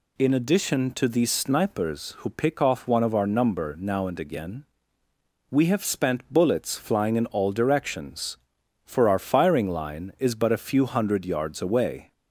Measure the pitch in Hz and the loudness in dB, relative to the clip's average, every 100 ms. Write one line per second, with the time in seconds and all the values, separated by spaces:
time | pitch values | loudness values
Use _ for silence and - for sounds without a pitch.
0 | _ _ 131 131 120 185 - 139 131 - | _ _ 2 2 2 0 2 0 -2 0
1 | 127 120 120 - - 139 196 - 82 76 | 0 2 0 -2 0 0 0 -2 -4 -4
2 | - - 113 - 156 - 139 123 - 117 | -12 -10 -10 -2 -4 2 0 0 0 2
3 | 113 110 101 107 123 87 78 76 98 98 | 2 2 2 2 2 0 -4 -4 -4 -2
4 | 95 82 76 78 82 120 147 _ _ _ | -4 -6 -8 -8 -8 -12 -16 _ _ _
5 | _ _ _ _ _ 135 165 202 - - | _ _ _ _ _ 0 2 0 -2 -2
6 | 135 123 - 151 143 90 - - - 110 | 0 -2 0 4 4 2 -4 -12 -2 0
7 | 107 113 117 104 98 101 123 143 - 90 | 2 0 0 0 -2 0 0 0 -2 -10
8 | 71 69 - - _ _ _ _ _ - | -12 -10 -10 -12 _ _ _ _ _ 2
9 | 113 95 - 131 180 151 98 85 76 78 | 4 4 2 2 4 2 0 -4 -6 -8
10 | 95 - 131 113 113 110 - 135 131 123 | -12 -4 -4 0 0 0 0 0 0 0
11 | 107 101 90 80 78 78 92 120 98 - | 0 -2 0 -4 -4 -6 -2 0 -2 -6
12 | - _ _ | -16 _ _